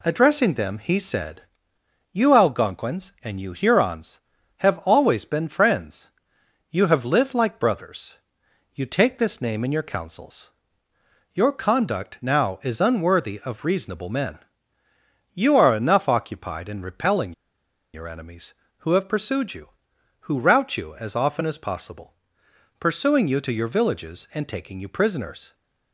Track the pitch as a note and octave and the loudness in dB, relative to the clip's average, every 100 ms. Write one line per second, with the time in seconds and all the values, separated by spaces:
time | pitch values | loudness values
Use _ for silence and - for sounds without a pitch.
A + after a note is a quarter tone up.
0 | E3+ E3 C4+ D4 A3+ A#2 G2 G2+ - F#3+ | -2 4 4 4 0 0 -4 -4 -2 -2
1 | - G2+ D#2 - _ _ _ _ _ _ | -2 -6 -6 -12 _ _ _ _ _ _
2 | _ F3+ C#4 C4 F3 A#2 G#2+ F2+ A#2+ F3 | _ 0 6 8 6 4 -2 -2 -6 -6
3 | - _ A2+ G2 F#2+ F2 G#3 A3+ G2+ D#2+ | -10 _ -8 -6 -8 0 4 4 2 -4
4 | - - _ _ _ _ G3 F#3+ F#3+ A#3+ | -14 -20 _ _ _ _ 0 2 2 4
5 | C4 A2+ - D3+ E3 - A3 B2 D#2 - | 4 0 -2 -4 -4 2 2 2 -4 -18
6 | - _ _ _ _ _ _ E3 F#3 D#3 | -20 _ _ _ _ _ _ 0 4 4
7 | A#2+ F3+ C4+ B3 A3 - A#2 G2 E2 - | 4 2 2 0 0 2 0 0 -8 -16
8 | - - _ _ _ _ _ - B2+ - | -16 -20 _ _ _ _ _ -10 -6 2
9 | A#3+ B3 A3 - A#2+ G#2+ B2 D3+ D3+ F2+ | 2 2 -4 -2 -4 -2 -2 -4 -4 -8
10 | E2 - - - - _ _ _ _ _ | -8 -14 -16 -20 -20 _ _ _ _ _
11 | _ _ _ - B3+ C#4 - B3+ G3 G2 | _ _ _ 0 0 2 0 2 0 -4
12 | G2+ - B2 D3 A2 F#2+ C3+ A2+ G#3 A#3+ | -6 -8 0 2 0 -2 -6 0 2 2
13 | E3+ F#3 A2+ G2+ C3 A#2 D3+ F#3 - E2 | 2 2 0 -8 -10 -6 -2 -2 -4 -8
14 | F2+ B2 B2+ D#2+ _ _ _ _ _ _ | -6 -4 -4 -8 _ _ _ _ _ _
15 | _ _ _ F3 B3 C#4 D3 A2 B2+ F#3+ | _ _ _ -2 2 6 6 4 2 2
16 | - A#2 - F#2+ - D#2+ F2+ G#2 F#2 - | 2 -2 -2 -12 -10 -10 -10 -10 -10 -4
17 | F3 G3+ G2 E2 _ _ _ _ _ D#2+ | -2 0 -4 -10 _ _ _ _ _ -14
18 | E2 D#2+ E2 E2+ - _ _ _ D#3+ F3+ | -12 -12 -14 -16 -18 _ _ _ 0 0
19 | F#3+ G#3+ - C4+ A3+ - - _ _ _ | 0 -4 -2 -4 -4 -10 -18 _ _ _
20 | _ _ - C#3 C#3 B3 C4+ - D#2 D#2 | _ _ -6 0 4 4 2 -8 -8 -10
21 | A2 A#2 C#3 - D#3 D3+ - F2+ - F2+ | -6 0 -2 0 -6 -4 -6 -6 -8 -16
22 | E2 _ _ _ _ _ _ _ E3 - | -20 _ _ _ _ _ _ _ -2 0
23 | C#4+ D4 E3+ C3+ C3+ A2 A2+ F#3 A#3 A2+ | 2 2 2 0 0 -2 -2 0 0 -2
24 | D#2+ E2+ - D#3 D3 F#2+ - F#2+ F#2+ - | -8 -12 -10 -8 -6 -8 -8 -12 -10 -2
25 | G#3+ E3+ E2 - - _ _ _ _ | -2 -2 -8 -12 -18 _ _ _ _